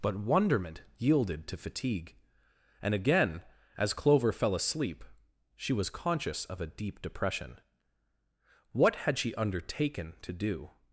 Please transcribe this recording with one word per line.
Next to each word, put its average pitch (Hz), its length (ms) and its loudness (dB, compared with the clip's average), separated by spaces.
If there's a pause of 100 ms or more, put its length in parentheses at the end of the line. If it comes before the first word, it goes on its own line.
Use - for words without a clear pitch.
But 98 160 2
wonderment 107 640 2 (160)
yielded 113 520 2
to - 80 -6
fatigue, - 580 -4 (640)
and 107 140 0
again 104 480 2 (340)
as 104 160 0
Clover 123 400 4
fell 104 220 2
asleep 95 500 -2 (500)
she - 180 -2
was 101 160 0
conscious - 560 -4
of 90 160 -8
a 82 60 -2
deep 98 340 -8
depression. 78 580 -4 (1120)
What 165 240 6
had - 240 -2
she - 160 -2
undertaken 101 840 -2
to - 100 -10
do? 87 380 -4 (240)